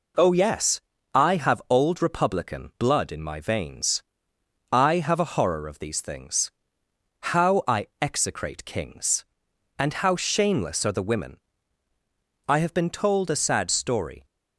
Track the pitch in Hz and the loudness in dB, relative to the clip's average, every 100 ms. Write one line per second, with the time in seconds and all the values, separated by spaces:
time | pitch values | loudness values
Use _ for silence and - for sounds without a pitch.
0 | _ - 180 175 208 - - - _ _ | _ 4 4 6 2 2 -2 -2 _ _
1 | _ 131 151 185 139 117 - 127 147 180 | _ 2 4 2 2 0 2 4 4 0
2 | 165 - 135 90 - 69 67 _ 120 143 | -2 0 -2 -2 -6 -12 -12 _ 0 2
3 | 80 78 78 78 90 110 76 62 - - | 0 -6 -8 -6 -4 -4 -4 -6 -4 -4
4 | _ _ _ _ _ _ _ 123 143 175 | _ _ _ _ _ _ _ 2 4 2
5 | 151 170 170 - 104 80 76 76 78 - | 0 0 0 0 0 0 -8 -10 -8 -8
6 | - 71 67 - - _ _ _ _ _ | -8 -12 -6 -4 -4 _ _ _ _ _
7 | _ _ - 170 180 196 - 110 - _ | _ _ -2 2 4 4 2 0 -2 _
8 | 143 - 98 - 76 - - - 65 - | -4 -2 -4 -4 -8 -8 -8 -8 -8 -6
9 | - - - _ _ _ _ - 143 - | -2 -2 -4 _ _ _ _ -4 -4 0
10 | 190 180 - - 208 170 80 - 107 101 | 0 0 -2 0 2 2 -2 -2 -2 -2
11 | 95 113 65 - _ _ _ _ _ _ | 0 -2 -4 -14 _ _ _ _ _ _
12 | _ _ _ _ - 147 165 185 170 - | _ _ _ _ -2 0 0 0 -2 0
13 | 208 196 185 151 - 120 87 - - 117 | 0 0 0 -2 0 0 0 -4 -2 -2
14 | 76 65 _ _ _ | -2 -10 _ _ _